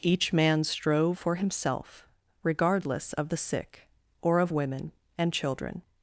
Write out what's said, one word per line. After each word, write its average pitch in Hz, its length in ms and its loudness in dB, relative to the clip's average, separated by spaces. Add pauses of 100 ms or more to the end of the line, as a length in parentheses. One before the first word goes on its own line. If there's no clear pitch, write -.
Each 180 300 2
man 156 300 4
strove 160 560 0
for 170 180 -2
himself, - 720 -4 (380)
regardless 165 680 0
of 151 180 -4
the 165 80 -2
sick, - 500 -6 (320)
or 170 200 4
of 175 120 2
women 143 400 -2 (260)
and 170 160 2
children. - 520 -4 (200)